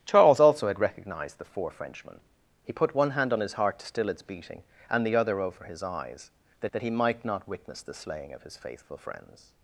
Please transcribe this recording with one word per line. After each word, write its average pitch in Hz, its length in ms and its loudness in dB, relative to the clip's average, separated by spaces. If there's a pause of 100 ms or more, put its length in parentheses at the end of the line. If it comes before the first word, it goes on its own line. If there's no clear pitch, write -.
Charles 175 340 8
also 147 280 8
had 98 120 -2
recognized 87 580 -4
the - 80 -14
four 85 260 -6
Frenchmen. - 480 -14 (440)
He 120 100 -10
put - 220 -2
one 143 160 2
hand 131 220 0
on 113 60 0
his 101 140 -4
heart 101 260 0
to - 80 -16
still 104 240 -4
its 90 120 -8
beating - 420 -14 (260)
and 113 160 0
the 110 100 2
other 107 240 2
over 92 240 -6
his 85 180 -12
eyes, 71 500 -10 (280)
that 110 120 -6
that 110 120 -6
he 117 80 -4
might 117 340 0
not 101 240 -6
witness 90 340 -12
the - 120 -14
slaying 73 380 -12
of - 100 -16
his - 140 -18
faithful - 420 -14
friends. - 540 -16 (120)